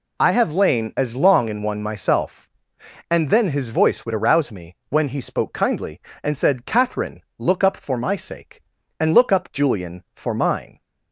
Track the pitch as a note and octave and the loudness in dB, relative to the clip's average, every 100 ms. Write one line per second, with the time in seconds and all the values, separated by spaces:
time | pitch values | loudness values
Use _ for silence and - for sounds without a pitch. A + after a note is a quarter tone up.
0 | _ _ D3 G3+ G3 D#3 F#3+ A#2+ A2 - | _ _ 0 2 0 2 2 2 -2 -2
1 | B2+ A#2+ F3+ E3 A2+ G#2 G#2 G#2 G#2 G#2+ | -4 2 4 4 2 -4 -4 -4 -6 -4
2 | - B2+ D2+ - _ _ _ _ - - | 0 0 -2 -12 _ _ _ _ -20 -20
3 | _ E3+ D3 G#3+ G3+ C#3 A#2+ A#2+ F#3 G2+ | _ 0 2 2 2 -2 -4 2 2 2
4 | - A2 A2 D#3+ D3+ G2 E2+ - _ D3+ | -6 -2 2 2 0 -10 -14 -18 _ -2
5 | D3 C3+ - - A2 - A3+ G#3+ F2+ - | 0 -4 -6 -4 -4 -2 -2 -2 -6 -10
6 | - - - D3 D#3+ C3 - A#3 B3+ - | -20 -8 -6 0 -2 -2 -2 0 0 -2
7 | F2 C#2+ _ - A#2+ F3+ F#3+ - - B2 | -6 -8 _ -4 -2 2 0 0 -6 -4
8 | C3 G3 - D2+ - - _ _ _ _ | -2 -4 -6 -12 -14 -20 _ _ _ _
9 | D#3+ F#3 - F#3 - - C#3+ G#2 F2 F2+ | 4 4 4 0 0 -2 0 0 -4 -10
10 | _ - B2 A2 E3+ G#2 A1+ - _ _ | _ -8 -4 0 0 -2 -8 -20 _ _
11 | _ | _